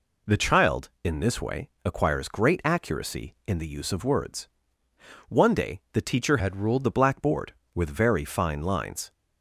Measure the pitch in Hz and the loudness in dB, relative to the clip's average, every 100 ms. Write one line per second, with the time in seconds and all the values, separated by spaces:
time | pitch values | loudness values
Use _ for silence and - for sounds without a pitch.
0 | _ _ - 104 - 170 127 64 - _ | _ _ 0 0 4 4 4 2 -6 _
1 | 87 76 107 - - 76 - _ 92 - | -4 0 -2 -2 -6 -8 -10 _ -6 0
2 | 87 71 - - 120 180 151 170 - 65 | 0 0 -4 0 2 2 0 -2 -4 -6
3 | - - 57 _ - 90 80 73 - 92 | -6 -8 -10 _ -4 -4 -4 -6 -4 -4
4 | 123 123 - - - _ _ _ _ _ | 0 -2 -2 -12 -14 _ _ _ _ _
5 | - - - 120 220 208 53 82 _ 113 | -20 -20 -2 4 4 4 -2 -6 _ -4
6 | - 123 - 135 98 92 107 127 127 127 | 0 -2 2 2 2 -2 0 0 0 2
7 | 135 - 147 71 - _ _ - 82 73 | 2 2 -2 -2 -6 _ _ -4 -2 2
8 | 117 92 73 - 85 73 82 95 50 - | 2 2 -2 -2 -2 -2 -2 -2 -4 -10
9 | - _ _ _ | -14 _ _ _